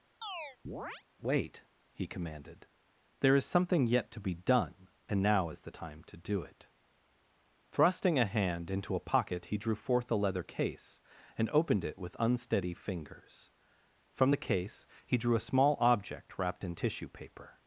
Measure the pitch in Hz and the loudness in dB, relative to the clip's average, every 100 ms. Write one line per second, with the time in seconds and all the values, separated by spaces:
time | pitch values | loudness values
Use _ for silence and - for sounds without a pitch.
0 | _ _ 427 359 302 254 - 202 330 494 | _ _ -10 -8 -10 -12 -10 -8 -10 -12
1 | _ _ 120 143 80 - _ _ _ - | _ _ -2 0 -2 -12 _ _ _ -8
2 | 92 98 82 76 76 87 - _ _ _ | -6 -4 -6 -6 -14 -18 -20 _ _ _
3 | _ _ 135 139 - 175 180 170 120 120 | _ _ 2 4 4 2 4 2 4 2
4 | - - 95 85 - 127 78 - 95 _ | 0 -6 -4 -2 4 4 2 -6 -20 _
5 | - 98 101 104 82 73 - - 82 76 | -2 2 4 4 2 -6 -12 -10 -12 -12
6 | - 85 92 101 82 - - _ _ _ | -16 -14 -4 -4 -4 -16 -20 _ _ _
7 | _ _ _ _ _ _ _ - 160 180 | _ _ _ _ _ _ _ 2 4 4
8 | 180 147 107 107 95 87 87 95 - 92 | 0 2 2 2 0 0 -2 -4 -2 -4
9 | - 131 - 87 - 110 113 107 - 123 | 0 0 0 -6 -4 -2 -2 -4 0 0
10 | 123 110 101 92 - - 120 - - - | 0 0 0 -2 -6 -4 -4 -4 -16 -20
11 | _ - - - 110 151 165 104 82 - | _ -20 -14 -4 2 2 2 0 0 -6
12 | 90 - 113 123 - 104 90 87 - 90 | -10 0 2 2 2 0 0 -6 -4 -6
13 | 76 - - - - _ _ _ _ _ | -6 -16 -20 -20 -20 _ _ _ _ _
14 | _ - 131 143 - 98 92 - - - | _ 2 4 4 2 0 0 -10 -14 -20
15 | _ 123 120 117 - 127 143 147 120 117 | _ 0 2 2 2 2 2 4 4 4
16 | 92 71 - - 90 - 90 87 117 - | 0 -12 -10 -2 -2 -2 -6 -2 -2 -4
17 | 78 - 71 - - - | -10 -12 -16 -16 -18 -20